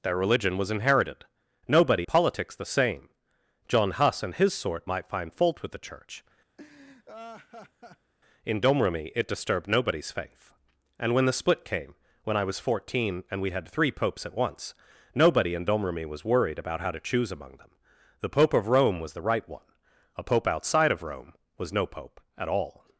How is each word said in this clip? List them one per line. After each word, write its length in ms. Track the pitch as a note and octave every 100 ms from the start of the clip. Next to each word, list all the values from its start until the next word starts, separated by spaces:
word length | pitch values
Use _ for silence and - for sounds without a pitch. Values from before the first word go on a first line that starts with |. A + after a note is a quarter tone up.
Their 140 | F#2+ F2+
religion 400 | F#2+ A#2 G2 F#2
was 140 | G2
inherited, 540 | G#2+ B2 C3+ D#2 C#2 - _ _ _ -
nobody 400 | D3 C#3 F#2+
politics 540 | F2 E3 E3+ - F2+
the 100 | -
same. 440 | - - B2+ D2 - _ _ _ _ _ -
John 240 | A#2+ G2+
Huss 320 | F2+ C#3 -
and 120 | G2
his 200 | E2+ G3
sort 320 | - G2 E2+ -
might 220 | F#2 -
find 240 | F#2+ E2+
fault 300 | - F3 D#3+
with 100 | -
the 60 | -
Church, 440 | - - - - _ _ _ - D4 D4 C#4 C4 - G#3+ A3+ A3 _ A#3 G3+ _ G#3+ - _ _ _ _
in 160 | - G#2+
Domremy 520 | B2 C#3+ G2+ E2 D#2
it 120 | A#2 -
disturbed 400 | G2+ - F#2+ G2
nobody's 440 | A2+ A2+ D#2+ -
faith; 420 | - - _ _ _ _ _ _ _
and 140 | A#2
when 120 | B2
the 80 | C3
split 300 | - - E3+
came, 300 | - F#2 C#2 - _ _
when 140 | - G#2+
I 60 |
was 160 | F#2+ F#2+
fourteen, 640 | - G#2+ - B2+ A2 F2+ -
and 100 | G2
we 120 | F#2+
had 180 | F2+ E2+
three 220 | - D3+
Popes 340 | - G#2 -
at 100 | -
once, 380 | G2+ A#2 - - - _ - _
nobody 400 | - E3 B2+ F2
in 100 | E2+
Domremy 420 | F2 G#2+ F#2+ E2+
was 200 | D#2+ D2+
worried 320 | G#2+ B2 F#2+ D2+
about 240 | D#2 D#2+
how 80 | F#2
to 100 | D#2+
choose 320 | - B2 A2
among 260 | D#2+ C#2 C2+
them, 140 | - _ _ _ _ _
the 80 | G2
Pope 260 | C#3 D3+
of 120 | B2+ G2+
Rome 320 | C3 B2+ F2
was 140 | D#2+
the 80 | E2+
right 260 | F#2+ A2+ -
one, 140 | D#2 _ _ _ _ _
a 80 | -
Pope 240 | - A#2 F#2
outside 440 | D#2+ - D#3 D#3
of 120 | F2+
Rome 300 | D#2+ C#2 C2+ _ _ _
was 140 | F2
no 120 | G2+
Pope 340 | F2+ D#2 C2+ - _
at 140 | - E2
all. 360 | G2 D2+ - _